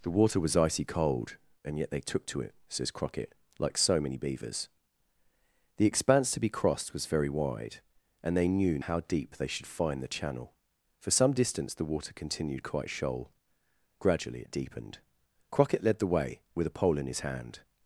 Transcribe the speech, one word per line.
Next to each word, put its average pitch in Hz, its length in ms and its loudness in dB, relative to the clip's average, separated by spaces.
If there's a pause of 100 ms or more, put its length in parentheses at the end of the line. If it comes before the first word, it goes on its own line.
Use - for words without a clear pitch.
The 87 80 -2
water 104 280 6
was 80 180 2
icy 80 280 4
cold. 69 520 0 (260)
And 76 140 -6
yet 76 140 -4
they 71 80 -4
took - 280 -4
to 69 140 -6
it, - 140 -10 (120)
says - 220 -6
Crockett, - 460 -6 (240)
"like 71 180 -2
so 85 240 4
many 67 160 -2
beavers." 64 500 -6 (1080)
The 107 80 4
expanse 131 460 4
to - 80 -4
be 113 100 0
crossed - 420 0
was - 200 -6
very 73 180 2
wide, 65 520 -4 (420)
and 87 120 0
they 87 120 4
knew 92 340 2
how 85 180 -2
deep - 380 -4
they 67 100 -4
should - 180 -8
find 71 380 -4
the - 160 -8
channel. 64 340 -8 (460)
For - 100 -6
some 131 240 4
distance 123 400 0
the 78 160 -6
water 76 240 -4
continued 73 480 -6
quite - 280 -6
shoal. 64 420 -6 (680)
Gradually 71 440 0
it - 100 -16
deepened. 60 480 -8 (500)
Crockett - 320 2
led 107 160 2
the 104 80 2
way, 82 360 0 (120)
with 82 140 0
a - 100 -6
pole 82 220 4
in 67 80 -4
his 64 140 -6
hand. 64 400 -8 (240)